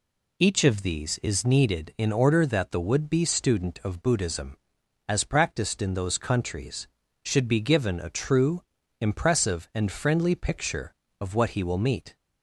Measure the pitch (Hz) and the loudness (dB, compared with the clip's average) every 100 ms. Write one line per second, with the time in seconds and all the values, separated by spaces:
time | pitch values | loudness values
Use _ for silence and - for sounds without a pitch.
0 | _ _ _ _ 190 196 151 104 95 76 | _ _ _ _ 2 6 4 4 -2 -4
1 | 78 - - 101 123 135 127 82 80 - | -6 -4 -2 0 2 4 4 0 -6 -2
2 | 110 107 131 165 151 104 92 90 90 139 | -2 2 4 4 2 0 0 -2 0 0
3 | 151 165 170 - 143 110 87 - 101 87 | 2 0 0 0 0 0 -2 -6 -8 -4
4 | 123 113 87 78 69 71 _ _ _ _ | -2 0 -2 -6 -10 -14 _ _ _ _
5 | - 104 - 143 165 - 101 - 95 92 | -4 -4 0 0 0 -2 -6 -2 -2 -2
6 | 90 - - 123 - - 71 - - _ | -2 -4 0 0 0 -10 -12 -14 -16 _
7 | _ _ - 143 120 117 107 156 110 87 | _ _ -2 0 2 0 2 2 2 -4
8 | 82 - - 131 135 175 _ _ _ _ | -6 -10 0 2 2 -2 _ _ _ _
9 | 107 - 160 170 110 85 - 113 104 - | -2 2 0 2 0 -4 -4 -4 -4 -2
10 | 147 165 175 175 - - - - - _ | 0 2 0 0 -2 -4 -6 -6 -10 _
11 | _ _ 98 104 117 104 87 90 123 107 | _ _ -4 0 0 0 -2 0 0 -2
12 | - _ _ _ | -8 _ _ _